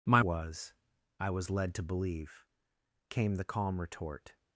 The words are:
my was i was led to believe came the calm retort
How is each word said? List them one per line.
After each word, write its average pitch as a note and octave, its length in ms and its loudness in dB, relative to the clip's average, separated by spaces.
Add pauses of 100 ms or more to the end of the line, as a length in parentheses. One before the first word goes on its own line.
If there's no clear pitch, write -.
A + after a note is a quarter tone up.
my A#2+ 180 8
was E2 500 -4 (460)
i G2 100 -2
was F#2 200 -2
led F#2+ 260 0
to G2 80 -4
believe F2 640 -4 (640)
came G#2 260 2
the F#2+ 80 -2
calm F#2+ 360 -2
retort D#2+ 540 -8 (220)